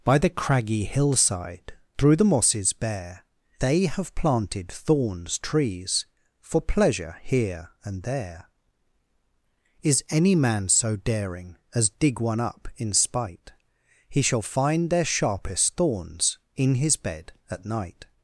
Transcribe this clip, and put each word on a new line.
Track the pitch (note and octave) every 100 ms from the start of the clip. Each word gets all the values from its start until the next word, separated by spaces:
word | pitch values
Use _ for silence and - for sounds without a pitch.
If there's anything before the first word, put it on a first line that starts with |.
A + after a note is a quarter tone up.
By | - C#3+
the | F3+
craggy | - - C3 G#2+ A2
hillside, | G2 C3+ C#3+ C3 - F#2 F2 F2 - - _ -
Through | C#3
the | D#3
mosses | G#3+ C#3 - A2 F#2+
bare, | - A2+ G2+ F2 F#2 _ _ _ _
They | C3 E3
have | F#3+ - F3+
planted | - D#3+ A#2+ G#2 G2+ F2
thorns | - - D3+ A#2 F2 F2 -
trees | - D#3 C3 F2+ F#2 - - _ _ _
For | - E3
pleasure | - G#3 G3 G#2 D#2+ -
here | - C3 G#2+ E2+ E2+ _
and | G#2 F#2+
there. | A#2+ C#3 F#2 E2+ - _ _ _ _ _ _ _ _ _ _ _ _ _
Is | D#3+ C#3 -
any | D#3 F#3
man | F3 B2+ G#2+ F#2+
so | - A2+
daring | G#2+ - A2 G2 F2 F2+ E2+ _
As | A#2+ A2+
dig | _ D3+ A2+
one | A2+ A2
up | A#2+ - - -
in | A2+
spite? | F#2+ - B2 A2 F2 - _ _ _ _ _ _
He | C#3+
shall | C3 A#2+
find | - C3 C#3+ D#3+ E3+
their | F3
sharpest | D#3+ - C3+ G2 - G2 -
thorns | - F3 G#2 D#2+ E2 - - _
In | - C3+
his | B2+ D3+
bed | - G2+ D#2+ - _ _
at | F2+
night. | G2+ A2 F2+ - - _